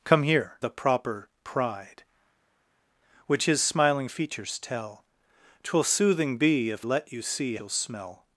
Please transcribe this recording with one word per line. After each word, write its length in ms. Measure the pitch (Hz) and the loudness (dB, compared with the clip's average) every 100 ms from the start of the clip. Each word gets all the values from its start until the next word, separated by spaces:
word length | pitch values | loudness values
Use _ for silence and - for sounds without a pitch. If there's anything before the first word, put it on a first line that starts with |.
"'Come 200 | - 160 | 6 6
here,' 360 | 143 156 - - | 6 2 0 -6
a 60 | 117 | -8
proper 580 | - 139 127 123 104 - _ | -2 0 0 -2 -10 -12 _
pride, 600 | - 135 123 98 95 - _ _ _ _ _ _ _ _ _ _ _ _ - | -6 -2 -2 -6 -14 -20 _ _ _ _ _ _ _ _ _ _ _ _ -2
Which 200 | 143 - | 0 2
his 160 | 147 | 2
smiling 460 | - 165 147 143 131 | 0 4 4 2 -4
features 520 | - 156 - 98 - | -6 -8 -8 -10 -12
tell, 440 | - 120 107 104 _ _ _ _ _ _ | -8 -8 -8 -16 _ _ _ _ _ _
''Twill 200 | - 170 | 0 0
soothing 540 | 143 - 202 170 147 120 | 2 2 4 4 0 2
be 320 | 151 147 113 | 4 4 0
if 160 | 107 | -4
let 280 | 117 135 - | -2 -2 -2
you 120 | 120 | -10
see 340 | - - 135 107 | -8 -6 -4 -6
You'll 100 | 101 | -6
smell.' 560 | - - 107 92 95 _ | -6 -6 -10 -12 -16 _